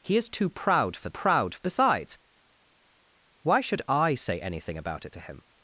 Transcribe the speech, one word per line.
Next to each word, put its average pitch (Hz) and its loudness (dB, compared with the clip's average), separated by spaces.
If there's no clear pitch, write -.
He 196 2
is 226 0
too 190 0
proud 135 2
for - -10
proud. 123 0
Besides, 180 2
why 196 4
should - -2
I 151 2
say 87 -2
anything 85 -6
about 80 -6
it - -12
to 85 -14
him? - -14